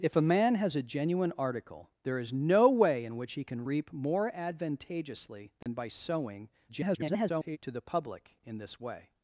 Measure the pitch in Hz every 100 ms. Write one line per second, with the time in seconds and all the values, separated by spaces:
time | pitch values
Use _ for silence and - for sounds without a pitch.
0 | 165 165 156 185 233 226 202 143 120 147
1 | 156 180 180 - 131 123 - 80 85 _
2 | 135 131 117 131 151 196 254 247 190 127
3 | 117 117 123 - 135 120 123 147 151 156
4 | 139 180 220 196 175 165 165 143 - 170
5 | 147 110 - 104 104 _ 120 117 117 -
6 | - 160 123 98 107 _ _ 117 185 180
7 | 151 208 214 160 165 156 - 120 - 170
8 | 135 90 _ _ - 110 104 - 120 92
9 | 95 _